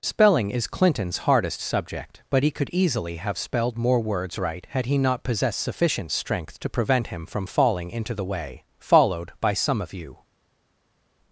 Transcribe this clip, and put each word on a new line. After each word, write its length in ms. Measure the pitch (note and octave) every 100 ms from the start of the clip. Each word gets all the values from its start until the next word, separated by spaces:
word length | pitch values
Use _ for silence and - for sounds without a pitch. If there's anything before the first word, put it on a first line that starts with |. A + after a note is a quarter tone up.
"Spelling 460 | - - G#3+ D3+ G2+
is 160 | A#2+
Clinton's 540 | - - F#3 C#3 F2+ -
hardest 420 | - C3 F2 -
subject, 600 | - A2 F2 D2 - - _
but 100 | C3+
he 80 | D3
could 200 | - C#3
easily 440 | F3+ F#3 A#2 E2+ E2
have 200 | G2+ G2+
spelled 420 | - A#2+ A#2+ A#2
more 220 | A#2+ B2
words 380 | A2 F#2+ F2+ -
right 280 | F2 E2+ -
had 160 | C3+ A#2
he 120 | C#3
not 260 | C3+ B2
possessed 360 | - A2+ B2 -
sufficient 500 | - - E3+ - E2
strength 460 | - - G2 D#2+ -
to 100 | -
prevent 380 | - G#2+ B2+ -
him 180 | E2+ D#2+
from 200 | G#2+
falling 460 | F#2+ - B2+ F#2 F2
into 240 | A2+ G#2+
the 100 | G2+
way 380 | F#2 F#2 D2 B1 _ _
followed 540 | - E3 A#2 E2+ E2+ -
by 140 | A2
some 280 | G2 - A#2+
of 100 | -
you." 260 | F#2 D2+ - _ _ _ _ _ _ _ _ _ _ _